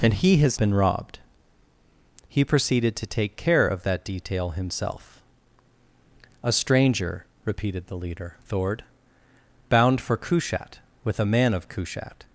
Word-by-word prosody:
And 115 -2 +5
he 185 - +5
has 145 -6 +4
been 105 -2 +2
robbed." 95 -2 0 1.1
He 140 - +2
proceeded 125 -5 +2
to - - -5
take 105 -2 -3
care 170 0 +4
of 95 -2 -1
that 95 -1 -2
detail 90 -2 -5
himself. 90 +1 -6 1.2
"A 120 - 0
stranger," 130 -6 +2 0.2
repeated 100 -3 -5
the 95 - -9
leader, 90 0 -9
Thord. 100 0 -3 0.8
"Bound 120 +2 +5
for 115 - -1
Kushat, 170 +7 -3 0.2
with - - -3
a 110 - +2
man 120 +3 +4
of 90 -5 -4
Kushat. - - -9
105 Hz, 135 wpm, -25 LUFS, 95-125 Hz, 1.2 s, And